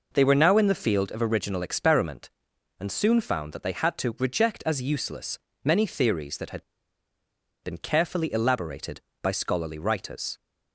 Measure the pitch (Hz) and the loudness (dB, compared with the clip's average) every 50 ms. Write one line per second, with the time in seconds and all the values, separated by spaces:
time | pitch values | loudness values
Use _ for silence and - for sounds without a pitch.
0 | _ _ _ 143 135 135 139 139 151 175 202 220 214 202 196 - - 117 104 98 | _ _ _ 2 4 6 6 6 6 6 6 6 4 4 2 2 2 2 2 2
1 | 98 - - - 117 110 110 107 - 101 95 90 90 - - - - 160 160 131 | 2 0 -2 -4 0 0 0 0 0 -2 -2 -4 -4 -4 -6 0 2 4 4 4
2 | 95 80 69 60 - - _ _ _ _ _ _ _ _ _ _ 104 101 - - | 2 0 -6 -10 -16 -20 _ _ _ _ _ _ _ _ _ _ -8 -6 -4 0
3 | - 220 233 233 - - 92 78 76 76 - - - 101 92 - - 170 - - | 2 4 4 2 2 0 -4 -4 -4 -6 -10 -6 -6 -6 -4 0 -2 -2 -2 0
4 | - 123 110 - 127 127 - - 220 226 - - - 160 156 135 127 135 151 135 | -4 -4 -2 0 -2 -2 2 2 0 0 0 -4 -4 -4 -2 -2 -2 -2 -2 -2
5 | - - 76 64 - - - - _ _ _ _ _ 139 165 202 220 - - - | -4 -6 -8 -8 -8 -10 -12 -12 _ _ _ _ _ 2 2 2 2 0 2 2
6 | 127 113 95 80 73 71 - - - - - 87 _ _ _ _ _ _ _ _ | 2 2 2 0 -4 -8 -8 -8 -8 -8 -8 -12 _ _ _ _ _ _ _ _
7 | _ _ _ _ _ _ _ _ _ _ _ _ _ 90 85 85 - - - 156 | _ _ _ _ _ _ _ _ _ _ _ _ _ -8 -8 -8 -4 0 0 0
8 | 170 - - 175 160 - - 113 113 127 127 110 87 80 71 73 - - 73 - | 0 0 -2 -2 -2 0 0 0 2 2 0 0 -2 -6 -6 -8 -8 -10 -10 -12
9 | _ _ _ _ - 95 98 - - - 98 87 82 80 78 78 80 104 110 95 | _ _ _ _ -2 -2 -2 -2 -2 -2 -2 -2 -2 -4 -6 -4 -2 -2 -2 -2
10 | - - 64 - - - - _ _ _ _ _ _ _ | -4 -12 -10 -8 -8 -10 -10 _ _ _ _ _ _ _